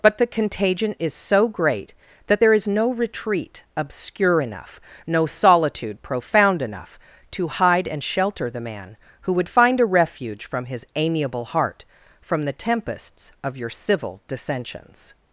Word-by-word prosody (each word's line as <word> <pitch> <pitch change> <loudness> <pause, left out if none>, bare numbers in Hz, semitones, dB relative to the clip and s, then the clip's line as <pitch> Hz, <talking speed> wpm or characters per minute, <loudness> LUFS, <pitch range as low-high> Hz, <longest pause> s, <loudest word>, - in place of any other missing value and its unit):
But 215 0 +6
the 240 - +3
contagion 210 -2 -1
is 160 -4 -2
so 205 +3 +4
great 220 - -1 0.3
that 205 +2 +3
there 220 -1 +7
is 215 -1 +3
no 220 +5 +1
retreat 225 -4 -4
obscure 165 +3 +1
enough, 110 -8 -10 0.3
no 165 0 +2
solitude 155 - +4
profound 180 - +3
enough 105 -9 -9 0.3
to 180 - -2
hide 180 +3 +3
and 150 -3 -6
shelter 190 -9 -1
the 120 0 -9
man 105 -2 -11 0.2
who 185 - -1
would 180 -1 0
find 245 +1 +5
a 240 - +6
refuge 160 - 0
from 125 -1 -5
his 125 -2 -8
amiable 150 -6 -1
heart - - -2 0.4
from 160 -3 -2
the 140 -1 -3
tempests 230 -1 -3
of 135 -1 -6
your 115 -2 -7
civil 115 - -1
dissensions. 130 -1 -5
165 Hz, 155 wpm, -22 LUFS, 125-205 Hz, 0.4 s, there